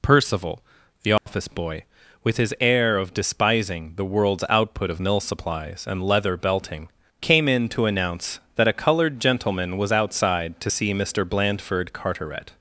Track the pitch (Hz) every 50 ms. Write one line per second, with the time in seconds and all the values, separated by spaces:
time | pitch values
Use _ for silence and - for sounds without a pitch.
0 | - - 143 143 - - 110 92 92 80 - - _ _ _ _ _ _ _ _
1 | - 107 107 107 _ - - 101 - - - 90 85 80 80 78 - _ _ _
2 | - - _ _ _ 113 110 - 117 104 - - 127 120 123 123 117 113 110 98
3 | 95 90 - 104 95 - - _ 107 107 117 113 104 90 90 82 80 80 82 101
4 | 98 95 95 104 104 101 98 85 - - - 110 110 110 _ - 101 87 85 80
5 | 92 95 104 101 - - - - - 87 82 78 78 78 - - - 104 98 95
6 | 92 98 101 107 101 98 90 87 - 95 95 95 95 - 90 76 78 - _ _
7 | _ _ _ _ - - 165 160 156 139 131 123 117 110 - - 113 107 101 95
8 | 92 90 87 85 - - - - _ _ _ - 113 113 - - - 156 160 165
9 | 165 160 139 120 - 131 127 120 - 110 95 92 90 90 92 98 104 101 110 107
10 | 110 101 - - 107 95 90 87 82 82 82 _ - 101 - - 107 104 101 98
11 | 98 - - 107 95 87 101 101 101 101 104 101 - - 98 90 90 - - -
12 | - 95 87 - 80 78 73 - - - - _